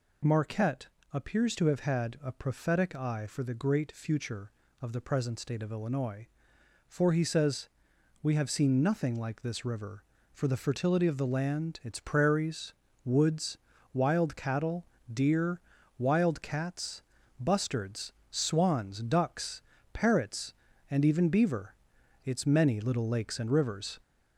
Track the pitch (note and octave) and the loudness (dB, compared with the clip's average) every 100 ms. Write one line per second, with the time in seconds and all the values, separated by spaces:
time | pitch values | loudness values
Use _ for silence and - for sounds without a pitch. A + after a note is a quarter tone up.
0 | _ _ D3 D#3 D3 - G3 B2+ - _ | _ _ 2 2 0 0 0 0 -14 _
1 | _ C#3 - G#3+ A#3 - D#3+ C#3 - B2+ | _ -8 -4 0 0 2 2 2 0 -2
2 | A#2 A#2+ C3 - C#3 - - E3+ F#3 C#3 | -2 -8 -12 -6 -6 -4 -2 0 0 -4
3 | B2+ A2+ G#2+ - B2 A#2 C3+ C#3+ D3+ - | -6 -6 -6 -6 -6 -2 0 0 -2 -10
4 | - D3+ - G#2+ G2+ _ _ _ A#2+ A#2+ | -2 -2 -2 -10 -12 _ _ _ -8 -8
5 | - C#3 A#2+ A2+ - A#2 G#2+ A2 A2 C3+ | -2 -2 -2 -8 -8 -8 -6 -6 -4 -4
6 | B2 G2+ A#2 _ _ _ _ _ _ - | -4 -8 -16 _ _ _ _ _ _ 2
7 | F3+ E3 D#3+ E3 D3+ C3 - _ _ _ | 4 4 2 4 2 0 -10 _ _ _
8 | _ _ D3+ D3+ C#3 - C#3 C3 E3+ G#3+ | _ _ 0 0 0 2 4 4 4 2
9 | C3+ A#2 A2+ A2 A#2+ A2 B2 A2+ G2+ G2+ | -2 -2 -6 -6 -6 -6 -6 -6 -8 -12
10 | _ _ _ - C#3+ B2+ - C3+ F3+ F3+ | _ _ _ -4 -2 0 -2 0 2 2
11 | F3 C#3 C3 C3 C3+ D3 E3 - A#2 - | 2 0 -2 0 0 -2 -4 -8 -12 -12
12 | - D3 D3 D#3 D#3+ D#3 - _ _ _ | 0 4 4 4 -2 -6 -14 _ _ _
13 | B2+ C3 D#3 D#3+ - - _ _ _ B2+ | 0 4 4 2 -8 -10 _ _ _ 0
14 | C3 E3+ D#3+ - C#3+ C3+ D#3+ E3+ - _ | 2 2 0 -2 -2 -2 -2 -4 -10 _
15 | - A2+ C#3 D#3+ E3+ F3 _ _ _ - | -10 0 2 2 0 -4 _ _ _ -4
16 | B2 D#3+ F3 D3 - D3+ E3+ - - - | 0 2 2 0 -6 -6 -6 -8 -12 -12
17 | _ _ _ - B2+ G3 - B2+ G2 G#2+ | _ _ _ -6 0 0 0 -4 -4 -10
18 | - _ _ - - D#3+ F#3 C#3 G2 G2+ | -14 _ _ -6 0 2 2 2 -2 -8
19 | A2+ E3 D#3+ - - - _ _ _ - | 0 0 0 -6 -12 -12 _ _ _ -2
20 | A3 G3+ G#2 - - _ _ _ _ C#3 | 2 4 2 -8 -12 _ _ _ _ 2
21 | D3 D3+ F3 F#3+ A3+ A2+ G2 _ _ _ | 4 4 4 4 2 0 -8 _ _ _
22 | _ _ - B2 C#3+ D3 D#3 G#2+ A2+ A#2+ | _ _ -6 -2 4 6 6 2 0 0
23 | A2+ A#2 G#2+ - A2+ D3 C3 G2 - - | 0 -2 -4 -6 0 2 0 -4 -10 -14
24 | _ _ _ | _ _ _